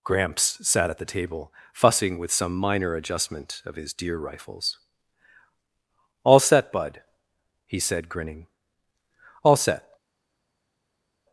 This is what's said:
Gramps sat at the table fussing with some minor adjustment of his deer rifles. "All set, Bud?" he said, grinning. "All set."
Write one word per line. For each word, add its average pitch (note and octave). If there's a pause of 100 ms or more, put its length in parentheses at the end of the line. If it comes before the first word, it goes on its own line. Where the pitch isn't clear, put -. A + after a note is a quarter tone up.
Gramps F#2+
sat F2+
at D#2+
the E2+
table D#2+ (200)
fussing G2
with E2+
some F2+
minor F#2+
adjustment D#2+
of E2
his D#2
deer E2+
rifles. - (1500)
"All C3+
set, -
Bud?" D#2+ (640)
he F#2+
said, E2+
grinning. D#2+ (1000)
"All D3
set." - (1400)